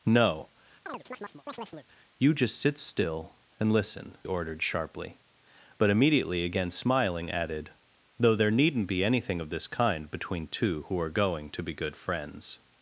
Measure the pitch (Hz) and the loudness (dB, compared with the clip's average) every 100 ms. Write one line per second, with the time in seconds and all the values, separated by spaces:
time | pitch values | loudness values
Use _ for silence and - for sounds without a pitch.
0 | - 117 110 80 - _ - - 349 240 | 6 6 6 2 -10 _ -20 -20 -14 -12
1 | - 247 208 285 285 254 214 156 - - | -12 -14 -14 -14 -14 -12 -12 -14 -18 -20
2 | _ _ 135 147 120 - 143 147 - - | _ _ 2 4 0 2 0 0 -4 -2
3 | 87 80 - - _ _ 110 110 98 - | -2 -2 -8 -18 _ _ 2 2 0 -6
4 | - - 87 92 80 80 - 85 78 82 | -12 -14 -6 -4 -4 -4 -4 -2 -4 -8
5 | 82 - _ _ _ - - _ 104 104 | -12 -14 _ _ _ -20 -20 _ 2 6
6 | 147 143 82 90 87 95 90 - 123 131 | 6 4 2 -2 0 0 -2 -2 0 2
7 | 107 85 82 87 80 78 80 - _ _ | 0 -2 -4 -4 -2 -6 -8 -18 _ _
8 | _ - 117 107 107 110 156 135 95 92 | _ 2 4 6 4 4 4 2 0 2
9 | 98 123 113 85 78 80 - - 117 80 | 2 2 0 -4 -4 -4 -4 0 0 0
10 | 76 82 - 87 78 - 110 78 - 90 | -6 -10 -6 -6 -6 -2 -2 -2 -4 -4
11 | 80 85 98 80 76 - 82 80 78 - | -2 0 0 -2 -6 -8 -8 -6 -6 -6
12 | - 85 76 - - - _ _ | -6 -6 -6 -10 -10 -10 _ _